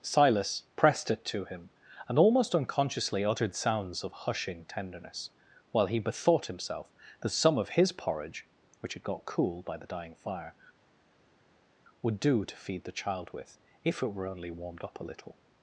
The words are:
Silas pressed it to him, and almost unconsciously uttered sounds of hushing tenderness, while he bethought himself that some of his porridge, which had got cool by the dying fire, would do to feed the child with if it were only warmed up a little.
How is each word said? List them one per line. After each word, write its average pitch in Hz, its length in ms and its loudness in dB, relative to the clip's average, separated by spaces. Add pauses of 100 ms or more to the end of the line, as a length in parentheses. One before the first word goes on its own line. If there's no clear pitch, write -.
Silas 120 600 4 (120)
pressed - 360 4
it 110 140 0
to 98 200 -4
him, 90 240 -12 (380)
and 120 100 2
almost 220 380 6
unconsciously 127 680 0
uttered 107 300 2
sounds 101 500 -2
of 92 80 -8
hushing 87 540 -6
tenderness, 90 640 -10 (400)
while 107 160 4
he 107 140 0
bethought 139 480 2
himself 87 440 -8 (300)
that - 80 -2
some 156 300 4
of 101 100 -2
his 185 220 4
porridge, 80 580 -6 (300)
which - 160 -10
had - 80 -14
got - 220 -6
cool 90 360 -2
by 82 160 -8
the - 100 -16
dying 85 280 -10
fire, 87 400 -10 (1500)
would 107 180 0
do 127 240 4
to - 120 -12
feed - 280 -8
the - 80 -10
child 92 400 -6
with - 240 -12 (260)
if - 200 -2
it 117 100 -2
were 95 140 -4
only 90 260 -6
warmed 87 320 -10
up - 160 -12
a - 60 -10
little. - 340 -14 (240)